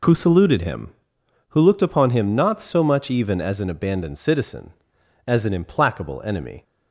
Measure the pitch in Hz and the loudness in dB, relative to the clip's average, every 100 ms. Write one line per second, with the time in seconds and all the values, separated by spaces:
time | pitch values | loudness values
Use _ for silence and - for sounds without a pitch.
0 | - 165 175 170 196 110 87 58 55 _ | 4 4 4 4 4 2 -2 -8 -12 _
1 | _ _ _ _ _ 151 170 202 185 156 | _ _ _ _ _ 4 4 4 0 2
2 | 131 120 101 110 185 220 - 170 156 139 | 2 2 0 0 0 -2 -2 0 2 0
3 | - 127 104 92 85 98 95 80 95 95 | 0 -2 0 -2 -2 -4 -4 -4 -4 -4
4 | 80 71 - 151 - - 50 _ _ _ | -6 -4 -2 -2 -2 -10 -18 _ _ _
5 | _ _ - 120 107 92 87 - 139 - | _ _ -2 0 0 -2 -4 0 0 0
6 | 76 65 107 98 62 - _ _ _ | -10 -8 -6 -6 -6 -14 _ _ _